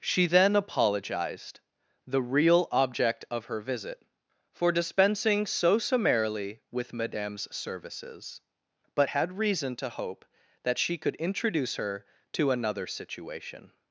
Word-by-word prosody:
She 180 - +3
then 180 +4 +6
apologized, 100 - -1 0.5
the 135 +1 +1
real 155 +8 +4
object 125 -3 +1
of 120 -1 -4
her 110 - -4
visit, 115 0 -6 0.5
for 175 0 +2
dispensing 200 +5 +3
so 180 0 +3
summarily 110 - +1
with 125 0 -5
madame's 105 -3 -5
services, - - -8 0.6
but 145 -1 +4
had 175 +7 -1
reason 175 -12 0
to - - -4
hope - - -8 0.4
that 125 0 0
she 170 -1 +1
could - - -2
introduce 175 - -1
her 100 0 -4 0.3
to 145 -4 +2
another 110 -5 -1
situation. - - -9
140 Hz, 125 wpm, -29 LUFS, 115-180 Hz, 0.6 s, then